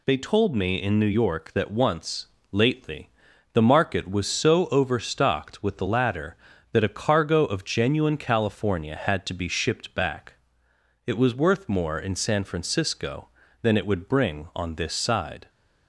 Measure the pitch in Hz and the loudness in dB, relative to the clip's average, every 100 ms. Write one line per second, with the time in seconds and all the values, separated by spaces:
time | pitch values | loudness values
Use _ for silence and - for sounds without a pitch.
0 | - 135 - 214 220 117 92 92 101 104 | 0 -2 2 2 2 2 0 0 0 2
1 | 107 101 107 80 - 98 87 107 127 82 | 4 2 2 -2 -4 -4 -2 0 0 0
2 | - - - _ _ 98 117 - - 76 | -8 -10 -12 _ _ 2 2 2 -10 -14
3 | - _ _ _ _ 117 113 147 165 92 | -14 _ _ _ _ 4 6 6 4 -2
4 | 85 101 98 - 156 170 175 139 127 120 | -2 -4 -2 0 2 2 2 0 0 -2
5 | - - 139 76 - - 101 - 92 117 | -4 -2 0 0 -6 -6 -6 -4 -2 0
6 | 123 87 73 - - - _ 113 104 - | 0 -2 -10 -16 -20 -20 _ 2 2 0
7 | - 151 151 156 151 98 - - 120 156 | 2 2 4 2 2 -2 -4 0 2 2
8 | 151 151 - 113 107 - 107 90 78 78 | 0 -2 0 0 0 -2 -2 -2 -4 -6
9 | - 98 - 92 90 - - 107 - - | -2 -2 -4 -6 -4 -2 -2 -4 -6 -4
10 | 87 76 - _ _ _ _ _ _ _ | -4 -4 -16 _ _ _ _ _ _ _
11 | - 107 127 120 165 196 - 95 80 78 | -6 0 0 2 0 0 0 -2 -2 -4
12 | 92 92 - 104 95 - - - 156 - | -4 -4 -2 -2 -2 -6 -4 -2 -2 -6
13 | 73 69 - _ _ _ 117 107 98 92 | -8 -10 -16 _ _ _ 2 2 2 -4
14 | 90 135 110 76 78 - 85 80 82 - | 0 0 0 -2 -10 -6 -6 -4 -6 -4
15 | - 110 80 - - _ _ _ | -2 -2 -4 -12 -20 _ _ _